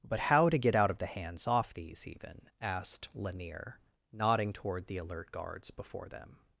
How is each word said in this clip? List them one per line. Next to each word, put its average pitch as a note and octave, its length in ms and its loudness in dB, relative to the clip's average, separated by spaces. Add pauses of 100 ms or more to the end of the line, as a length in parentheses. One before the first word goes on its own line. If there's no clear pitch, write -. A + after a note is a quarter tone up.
"But - 160 -4
how D#3+ 320 6
to D#3 80 4
get A#2+ 180 4
out G#2 140 8
of G#2 100 -2
the F2+ 80 -4
hands F2 400 -8
off A#2 280 2
these, D#2+ 320 -8
even?" - 440 -14 (100)
asked F#2 540 -4
Lanier, F2+ 680 -8 (320)
nodding G#2+ 400 4
toward F#2 340 -4
the F#2 120 -4
alert E2+ 360 -6
guards E2+ 380 -6
before - 380 -10
them. - 300 -14 (220)